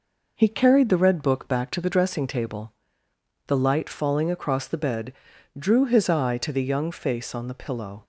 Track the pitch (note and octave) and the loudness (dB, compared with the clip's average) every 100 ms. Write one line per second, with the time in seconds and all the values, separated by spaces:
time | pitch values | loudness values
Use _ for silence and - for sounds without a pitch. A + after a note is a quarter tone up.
0 | _ _ _ _ G#3+ - B3+ C4+ A#3+ F3 | _ _ _ _ 0 4 4 6 4 4
1 | F#3 E3+ C#3 C3 - B2 B2+ - C#3 F#3 | 4 2 0 0 0 -4 -2 -4 0 0
2 | F#3 - C3+ B2+ A2+ G#2+ A2+ _ _ _ | 0 -2 -4 -4 -4 -8 -10 _ _ _
3 | _ _ _ _ - C3+ C3 D3 - - | _ _ _ _ -2 0 2 0 -4 -4
4 | D3 C#3+ D#3+ F3 - C3+ - D#3 C#3+ A2+ | -2 0 -2 -4 -2 -2 -2 -4 -4 -4
5 | A2+ - _ - _ - E3 A#3+ C4 A#3 | -8 -14 _ -20 _ -8 2 2 4 2
6 | G3 D#3+ B2+ B2 - C3+ C3 C#3 D#3+ - | 4 0 0 -2 -2 -2 -2 -2 -4 -4
7 | C#3+ A#2+ - A#2+ A#2+ B2+ - A#2+ G2+ G#2 | -4 -4 -6 -6 -6 -8 -6 -6 -6 -10